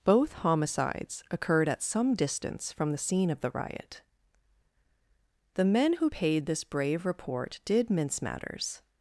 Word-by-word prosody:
Both 240 +11 +6
homicides 150 -5 0
occurred 160 -2 +2
at 140 - -2
some 245 +4 +2
distance 145 - -2
from 155 -1 -1
the 145 - -2
scene 185 +4 +1
of 155 - -3
the 125 - -2
riot. - - -8 1.5
The 185 - +2
men 245 - +5
who 330 -3 +2
paid 155 - +1
this 160 0 -1
brave 150 +5 -2
report 140 -8 -4
did 230 +3 +3
mince 155 -8 0
matters. - - -5
165 Hz, 145 wpm, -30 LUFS, 150-210 Hz, 1.5 s, Both